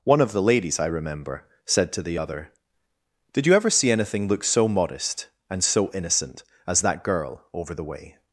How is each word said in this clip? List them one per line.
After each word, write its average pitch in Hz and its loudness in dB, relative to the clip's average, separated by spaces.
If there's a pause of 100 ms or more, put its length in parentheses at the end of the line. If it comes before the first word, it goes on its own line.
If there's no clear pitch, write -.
One 143 6
of 120 4
the 101 0
ladies, 101 2
I 78 0
remember, 76 -6 (180)
said - 0
to 98 -6
the 85 -6
other 80 -8 (800)
"Did 143 -2
you 170 6
ever 214 4
see 127 2
anything 104 0
look 98 0
so 113 2
modest - -2 (220)
and 92 -4
so 98 2
innocent 82 -6 (220)
as 90 0
that 95 -2
girl 85 -4
over 85 -8
the 82 -8
way? 76 -12 (180)